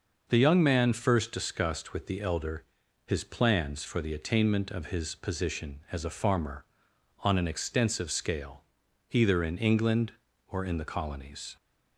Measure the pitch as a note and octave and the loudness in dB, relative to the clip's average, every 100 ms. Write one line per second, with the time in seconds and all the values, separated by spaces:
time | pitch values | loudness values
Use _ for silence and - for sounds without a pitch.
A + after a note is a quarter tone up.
0 | _ _ _ A#2 C#3 F3+ D3+ B2+ A#2+ A2+ | _ _ _ 4 6 6 6 4 4 2
1 | - A#2+ - - - - E2 E2 - F2 | 2 2 2 -6 -8 -2 -2 -2 -8 -10
2 | - F#2+ G2+ E2+ D#2 D#2+ _ _ _ _ | -6 -4 -2 -2 -2 -8 _ _ _ _
3 | - F#2 - - A#2+ G2 C#2+ C#2+ - F2+ | -4 -4 -4 0 4 4 0 -8 -6 -6
4 | D#2 D2+ - A2+ A2 G2+ G2 F#2 D#2 F2 | -4 -6 0 2 4 2 -2 -8 -4 -4
5 | D#2 - - E2+ E2+ - D2+ C#2 - E2+ | -4 -6 -6 -2 -4 -4 -10 -12 -8 -6
6 | E2 - G#2+ F#2 D2 C#2+ _ _ _ _ | -6 -2 0 0 -2 -8 _ _ _ _
7 | _ _ G2+ F#2+ F2 D#2 - B2+ A#2 - | _ _ 0 2 0 -4 -2 0 0 -2
8 | E2 - - D#2 C#2 C#2 _ _ _ _ | -4 -4 -4 -4 -6 -16 _ _ _ _
9 | _ B2 G#2+ F2+ E2 F#2 A2+ A2 A2+ A2+ | _ 2 4 4 2 2 4 4 4 2
10 | A2+ _ _ _ _ F#2+ F#2+ E2+ D#2 F2+ | -2 _ _ _ _ -6 -2 -4 -4 -4
11 | D#2 C#2+ C2+ D2 - - _ _ _ | -4 -6 -12 -14 -16 -16 _ _ _